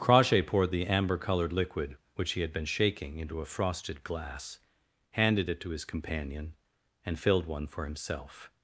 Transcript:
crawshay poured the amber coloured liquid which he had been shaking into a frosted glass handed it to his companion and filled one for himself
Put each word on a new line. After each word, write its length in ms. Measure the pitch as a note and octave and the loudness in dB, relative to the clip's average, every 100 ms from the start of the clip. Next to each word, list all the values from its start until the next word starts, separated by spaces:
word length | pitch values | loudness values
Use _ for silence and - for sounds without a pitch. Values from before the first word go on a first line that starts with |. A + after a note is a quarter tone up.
crawshay 400 | - B2 B2 G#2+ | 8 8 8 4
poured 300 | E2+ G2+ F2+ | 4 2 2
the 160 | F2+ F2 | 0 2
amber 320 | G2 F#2+ F2+ | 2 2 0
coloured 340 | - F#2 E2+ | 0 0 2
liquid 460 | F2 F2+ - C#2+ C2 _ | 0 -2 -4 -6 -8 _
which 180 | - F2+ | -6 -4
he 80 | F2+ | -2
had 140 | E2 | -4
been 100 | D#2+ | -4
shaking 540 | D#2 - G#2 - C#2+ D2+ | -6 0 0 0 -10 -8
into 220 | D#2+ D#2+ | -8 -6
a 60 | D#2 | -8
frosted 560 | - F#2+ F2 - D2+ | -2 -2 -2 -8 -10
glass 560 | - E2 D2+ C#2+ - - _ _ _ _ _ | -6 -6 -6 -12 -14 -16 _ _ _ _ _
handed 400 | - A2 G#2 E2+ | 0 2 4 0
it 100 | E2 | -4
to 100 | F2+ | -6
his 140 | D#2 | -8
companion 680 | - D#2+ - D#2 D2 C#2+ D#2 - _ _ _ _ | -6 -8 -4 -6 -4 -8 -8 -12 _ _ _ _
and 160 | - D#2+ | -8 -2
filled 260 | G2+ F#2+ E2+ | 2 2 0
one 200 | D2+ D2+ | -6 -6
for 180 | - | -6
himself 680 | D2 D2+ - D2 C2+ - - _ | -6 -8 -6 -8 -8 -18 -20 _